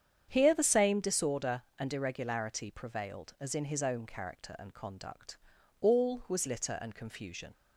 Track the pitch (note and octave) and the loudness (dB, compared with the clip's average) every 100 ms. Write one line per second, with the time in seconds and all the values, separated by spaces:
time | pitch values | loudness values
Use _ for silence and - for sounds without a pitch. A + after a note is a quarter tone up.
0 | _ _ _ C4 C#4+ D#4+ D4 A3 G3+ G3+ | _ _ _ 6 8 8 6 6 6 4
1 | G3 F#3 D#3 C#3+ C3+ B2 _ - C3+ C#3 | 2 0 2 0 -2 -4 _ -8 -4 -2
2 | C3+ C3 A#2+ A#2 A2 - G#2 - A#2+ A#2 | -2 -2 -2 -2 -2 -6 -8 -10 -8 -6
3 | G2+ G2 E2 _ C#3 D3+ C#3+ D3 C#3 A#2+ | -6 -10 -14 _ -4 -4 -2 -2 0 -2
4 | A2+ - F2+ - - - F#2+ - G#2 F#2+ | -6 -8 -8 -10 -14 -14 -14 -10 -10 -10
5 | - - - - - _ _ _ G3+ A#3+ | -12 -14 -18 -20 -20 _ _ _ 6 6
6 | B3 B3 - F#3 C#3 A#2 - G#2+ A2+ - | 4 -2 -4 -4 -2 -4 -4 -6 -8 -10
7 | A2+ - F#2+ F2 E2 - _ | -12 -10 -10 -10 -14 -18 _